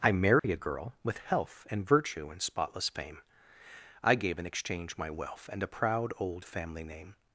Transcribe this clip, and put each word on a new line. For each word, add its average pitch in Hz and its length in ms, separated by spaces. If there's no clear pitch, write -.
I 117 80
marry 98 400
a 80 60
girl 73 360
with 117 160
health - 500
And 104 160
virtue 95 440
and 80 120
spotless - 480
fame. 73 300
I 117 140
gave 92 240
in 87 80
exchange 87 500
my 80 120
wealth 78 420
And 98 100
a 95 60
proud 117 540
old 90 260
family 82 400
name. 80 320